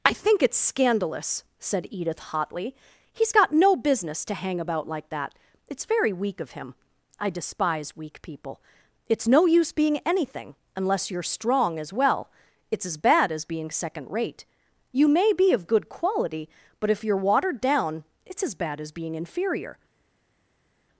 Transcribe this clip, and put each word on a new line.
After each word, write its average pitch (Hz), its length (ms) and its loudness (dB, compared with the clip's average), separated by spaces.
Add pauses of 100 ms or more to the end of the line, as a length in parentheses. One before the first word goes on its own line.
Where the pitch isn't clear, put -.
"I 269 100 4
think 415 280 2
it's - 160 2
scandalous," 190 840 -2 (160)
said - 320 -4
Edith 160 280 -4
hotly. 175 560 -6 (380)
"He's 440 200 -2
got 415 200 4
no 359 240 6
business 175 500 0
to 208 80 -4
hang 185 260 -4
about 160 280 -2
like 156 220 -8
that. 147 280 -6 (300)
It's - 160 -10
very 262 300 0
weak 190 260 -4
of 147 120 -8
him 135 240 -12 (440)
I 208 100 -2
despise 160 680 -4
weak 156 240 -14
people. 135 400 -12 (460)
It's 220 200 0
no 294 180 6
use 330 280 4
being 302 320 2
anything, 254 500 -4 (180)
unless 190 380 -2
you're 175 240 -6
strong 220 420 0
as 151 140 -8
well; 202 400 0 (400)
it's 190 140 -4
as 165 100 -8
bad 233 340 4
as 156 140 -4
being 160 260 -6
second 156 400 -8
rate. 214 360 -6 (480)
You 285 160 4
may 381 240 4
be 370 180 4
of 190 160 0
good 208 220 0
quality, 196 580 -2 (320)
but 214 100 0
if 214 140 0
you're 208 140 2
watered 220 420 2
down, 180 460 0 (180)
it's - 180 -10
as 240 140 -4
bad 147 240 -4
as 151 140 -8
being 160 220 -6
inferior." 175 640 -4 (1200)